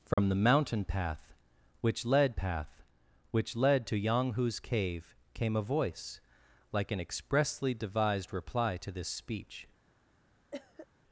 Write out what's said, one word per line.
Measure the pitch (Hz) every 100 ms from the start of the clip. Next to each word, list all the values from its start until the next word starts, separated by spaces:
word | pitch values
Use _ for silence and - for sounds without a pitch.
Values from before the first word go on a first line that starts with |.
From | - - 98
the |
mountain | 95 110 139 147 110
path | 95 98 85 76 - - _ _ _ _
which | 113 -
led | 117 139 139
path | 110 98 82 73 - - _ _ _ _
which | 113 110 113
led | 135 139 113
to | 104
Yang | 107 117 131
Hu's | 110 120 -
cave | - 117 95 85 - - _
came | - 113 110
a |
voice, | 104 147 110 - - - _ _ _ _ _
like | 104 101
an | 98
expressly | 87 - - 139 147 - 135
devised | 117 101 107 107 101 90
reply | 92 - 120 117 90
to | -
this | 90 85
speech. | - - 107 - - - _ _ _ _ _ _ _ _ 277 - - - _ _